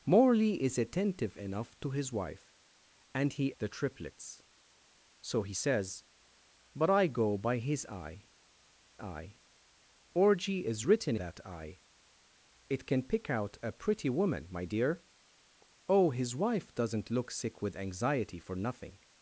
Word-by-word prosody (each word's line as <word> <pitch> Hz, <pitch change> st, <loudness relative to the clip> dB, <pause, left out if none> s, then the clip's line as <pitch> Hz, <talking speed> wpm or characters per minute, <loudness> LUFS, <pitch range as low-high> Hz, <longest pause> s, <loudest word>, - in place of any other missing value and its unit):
Morley 220 Hz, 0 st, +7 dB
is 130 Hz, -4 st, 0 dB
attentive 150 Hz, -, -1 dB
enough 100 Hz, +3 st, -7 dB
to 145 Hz, -, -4 dB
his 140 Hz, -1 st, -2 dB
wife, 95 Hz, -8 st, -7 dB, 0.6 s
and 140 Hz, +1 st, +1 dB
he 135 Hz, -1 st, 0 dB
the 105 Hz, -, -3 dB
triplets -, -, -7 dB, 0.8 s
so 110 Hz, -, -1 dB
he 100 Hz, 0 st, -9 dB
says; 100 Hz, 0 st, 0 dB, 0.7 s
but 160 Hz, +4 st, +3 dB
I 195 Hz, -1 st, +7 dB
go 115 Hz, -7 st, +1 dB
by 120 Hz, +5 st, 0 dB
his 140 Hz, +4 st, -2 dB
eye 90 Hz, 0 st, -12 dB, 0.7 s
eye. 80 Hz, +6 st, -11 dB, 0.7 s
Orgy 195 Hz, 0 st, +4 dB
is 110 Hz, -1 st, -2 dB
written 210 Hz, -, +4 dB
that 90 Hz, -3 st, -8 dB
eye. 80 Hz, -5 st, -12 dB, 0.9 s
It 135 Hz, -1 st, -3 dB
can 130 Hz, -2 st, +2 dB
pick 220 Hz, -, -2 dB
out 105 Hz, -3 st, -2 dB
a 115 Hz, -, -4 dB
pretty 210 Hz, -10 st, -1 dB
woman, 175 Hz, -, +1 dB
my 90 Hz, 0 st, -6 dB
dear. 130 Hz, -, 0 dB, 0.9 s
Oh, 190 Hz, -4 st, +7 dB
his 125 Hz, -1 st, -2 dB
wife 210 Hz, -1 st, -1 dB
doesn't 115 Hz, -2 st, -2 dB
look 125 Hz, +1 st, -1 dB
sick 115 Hz, -3 st, -5 dB
with 105 Hz, -, -2 dB
anxiety 95 Hz, +2 st, -2 dB
for 95 Hz, +3 st, -9 dB
nothing!" 100 Hz, -1 st, -6 dB
120 Hz, 140 wpm, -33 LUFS, 100-170 Hz, 0.9 s, Morley